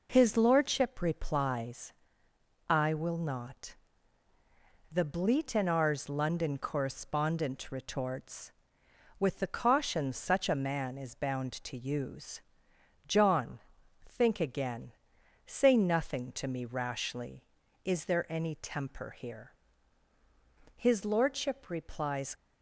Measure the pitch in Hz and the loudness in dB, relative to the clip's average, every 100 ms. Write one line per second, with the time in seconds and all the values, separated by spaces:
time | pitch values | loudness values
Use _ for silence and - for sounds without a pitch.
0 | - 254 233 226 226 262 277 - 247 - | 4 6 6 6 6 6 4 0 0 0
1 | 170 156 - 147 135 123 120 117 - _ | -2 0 0 2 2 -2 -4 -10 -18 _
2 | _ _ _ _ _ _ - 156 156 156 | _ _ _ _ _ _ 0 2 2 0
3 | 170 170 160 127 120 - - - _ _ | -2 -2 -2 -4 -6 -14 -18 -18 _ _
4 | _ _ _ _ _ _ _ _ - 165 | _ _ _ _ _ _ _ _ -4 -2
5 | 151 170 196 277 - 220 185 165 156 147 | -2 0 2 2 2 0 2 2 2 0
6 | - 143 151 170 160 139 - - 135 - | -4 -2 0 0 -2 -2 -4 -2 -4 -6
7 | - 151 156 165 143 135 - 131 - - | -6 -2 0 0 -2 -4 -8 -10 -6 -6
8 | 127 131 - - - _ _ _ _ _ | -4 -6 -10 -18 -18 _ _ _ _ _
9 | - - 196 - 190 - 233 277 - 165 | -20 0 0 0 -6 0 4 4 2 -2
10 | 139 127 - 190 - 143 135 143 131 139 | -2 -4 0 0 2 0 0 -2 -4 -6
11 | 131 - 139 135 131 - - 123 127 147 | -10 -4 -2 -2 -4 -8 -12 -8 -4 -2
12 | 131 143 - - _ _ _ _ _ _ | -2 -8 -14 -16 _ _ _ _ _ _
13 | - 202 202 160 113 110 - - - _ | 0 4 6 4 -2 -12 -20 -20 -20 _
14 | - - 233 220 147 143 131 120 127 _ | -20 2 2 4 -2 0 -4 -4 -10 _
15 | _ _ _ _ - - 269 247 185 165 | _ _ _ _ -18 4 6 8 6 2
16 | - 131 123 - 135 127 120 127 123 120 | 0 -6 -6 -6 -6 -4 -4 -4 -4 -4
17 | - 123 123 131 _ _ _ _ - 175 | -6 -6 -10 -12 _ _ _ _ -2 -2
18 | - 170 - 160 165 151 - 151 139 - | 2 0 0 -4 -4 -6 -6 -6 -6 -8
19 | 117 - 123 113 117 _ _ _ _ _ | -12 -10 -10 -10 -16 _ _ _ _ _
20 | _ _ _ _ _ _ - - 240 220 | _ _ _ _ _ _ -20 0 2 2
21 | 208 208 269 277 277 254 - 170 - - | 0 2 0 0 -6 -6 -6 -8 -6 -6
22 | 147 139 139 - _ _ | -4 -4 -6 -12 _ _